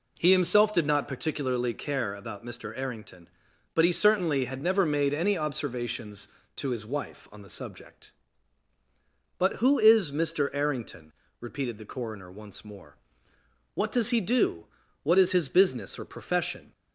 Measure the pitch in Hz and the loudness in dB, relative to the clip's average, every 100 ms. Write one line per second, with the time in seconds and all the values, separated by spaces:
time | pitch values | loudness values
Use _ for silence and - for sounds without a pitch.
0 | _ _ 175 185 180 208 214 175 147 147 | _ _ 4 4 4 4 4 2 2 0
1 | 131 131 160 - 131 123 123 110 - 139 | -2 -4 -4 -2 0 0 0 -4 -4 -2
2 | 107 101 107 101 117 113 107 113 135 113 | -2 -6 -8 -8 -8 -8 -8 -6 -6 -6
3 | 104 90 85 _ _ _ _ - 165 - | -12 -16 -20 _ _ _ _ 2 2 4
4 | 208 208 175 143 123 131 160 190 165 147 | 4 4 0 0 -2 -2 0 2 2 2
5 | 143 143 190 185 151 139 139 120 120 - | 2 2 0 0 -2 -2 -4 -2 -4 -4
6 | 107 104 - - _ - 135 117 107 139 | -8 -8 -10 -14 _ -6 -2 -4 -2 -4
7 | 92 76 - 104 98 - 120 95 80 _ | -4 -12 -16 -14 -10 -8 -8 -10 -16 _
8 | - _ _ _ _ _ _ _ _ _ | -20 _ _ _ _ _ _ _ _ _
9 | _ _ _ _ 185 - 247 285 220 226 | _ _ _ _ 0 4 2 6 8 8
10 | 160 143 165 - 139 139 147 131 107 87 | 4 0 0 0 -2 0 -2 -2 -6 -12
11 | 78 _ _ _ 117 - 127 107 107 135 | -16 _ _ _ -10 -4 -4 -4 -8 -6
12 | 117 104 90 98 104 - 104 101 76 - | -6 -6 -10 -10 -10 -10 -10 -12 -14 -20
13 | _ _ _ _ _ _ _ - 214 247 | _ _ _ _ _ _ _ -4 -2 2
14 | 220 233 180 254 151 82 - _ _ _ | 2 2 2 2 2 -2 -16 _ _ _
15 | 143 185 185 185 143 180 185 127 95 - | 2 4 4 2 2 4 4 0 -8 -10
16 | 107 120 - 175 - 95 73 _ _ | -10 -12 -2 -2 -2 -8 -14 _ _